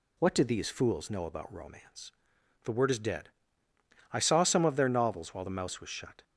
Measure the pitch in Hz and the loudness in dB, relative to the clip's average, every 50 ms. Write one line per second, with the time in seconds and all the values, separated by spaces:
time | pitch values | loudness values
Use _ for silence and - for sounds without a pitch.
0 | _ _ _ _ 160 180 - - 147 117 120 101 95 - - - 135 117 95 76 | _ _ _ _ 0 2 4 2 2 2 2 -2 -2 -6 -2 0 2 2 2 -2
1 | - - 107 95 85 82 80 80 78 - - 85 76 76 78 - - - _ - | -4 -6 -6 -4 -4 -6 -6 -10 -10 -10 -12 -14 -14 -14 -18 -20 -20 -20 _ -20
2 | - - _ _ _ _ _ _ _ _ _ _ _ - 110 117 135 131 131 107 | -20 -20 _ _ _ _ _ _ _ _ _ _ _ -4 0 2 2 2 2 -2
3 | 107 110 90 73 - - _ _ _ _ _ _ _ _ _ _ _ _ _ _ | -2 -4 -4 -4 -8 -14 _ _ _ _ _ _ _ _ _ _ _ _ _ _
4 | _ _ - 123 - - 160 160 180 - - 180 165 160 135 139 135 127 123 123 | _ _ -4 0 2 4 4 4 4 6 4 4 4 4 4 4 2 4 4 2
5 | 117 113 101 87 82 - - 95 92 95 95 95 92 90 - - - - - - | 2 2 0 -4 -12 -10 -8 -8 -6 -6 -4 -4 -6 -6 -8 -12 -12 -12 -12 -12
6 | - - - - _ _ _ | -12 -16 -18 -20 _ _ _